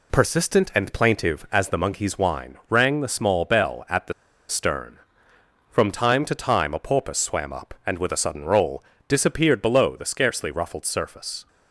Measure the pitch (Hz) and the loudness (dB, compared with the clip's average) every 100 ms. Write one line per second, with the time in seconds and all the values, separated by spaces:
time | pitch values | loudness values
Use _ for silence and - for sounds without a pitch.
0 | _ - 113 165 - 196 190 - 98 - | _ 2 2 0 2 0 2 0 -2 2
1 | 113 107 90 76 - 104 98 85 92 95 | 2 4 0 -2 -2 0 0 -2 -2 -2
2 | 98 - 92 73 64 65 _ 113 131 147 | -4 0 0 0 -10 -18 _ 2 2 0
3 | 135 - 107 92 82 113 71 62 - 90 | -4 0 2 2 2 2 2 -4 -4 -4
4 | - - _ _ - - - 69 58 - | -4 -10 _ _ -8 -2 -2 -2 -8 -20
5 | _ _ _ _ _ _ _ - 104 - | _ _ _ _ _ _ _ 0 2 2
6 | 120 127 147 - - 110 73 76 - 139 | 2 2 0 -4 2 2 2 -4 0 -2
7 | - 73 - 87 71 67 - - - 90 | 0 -4 -2 -4 -4 -10 -14 -10 -6 -4
8 | 87 - 80 73 73 104 80 67 _ _ | -2 -2 -4 -4 2 2 2 -4 _ _
9 | _ 139 165 - 160 113 110 131 92 65 | _ 0 0 2 2 2 4 4 2 0
10 | - - 127 - 78 73 85 80 - - | -8 -2 -2 0 -6 -4 -6 -6 -4 -4
11 | 82 - - - - _ _ | -4 -8 -12 -12 -16 _ _